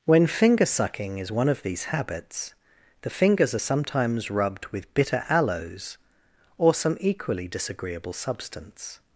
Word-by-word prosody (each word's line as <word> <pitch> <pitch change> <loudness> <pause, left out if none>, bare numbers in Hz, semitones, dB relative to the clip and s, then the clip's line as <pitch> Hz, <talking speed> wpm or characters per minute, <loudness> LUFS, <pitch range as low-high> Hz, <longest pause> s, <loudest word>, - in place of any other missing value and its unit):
When 160 +1 +8
finger 225 +5 +5
sucking 95 - -1
is 95 +2 -7
one 120 +6 +1
of 140 - 0
these 90 -2 -4
habits, - - -5 0.5
the - - -6
fingers 195 0 +4
are - - -1
sometimes 130 -6 -1
rubbed 100 -1 -2
with 100 -3 -10
bitter 135 -3 +1
aloes, 90 - -1 0.6
or 165 -1 +6
some 160 0 0
equally 185 - -2
disagreeable 90 0 -6
substance. - - -8
120 Hz, 140 wpm, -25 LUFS, 95-160 Hz, 0.6 s, When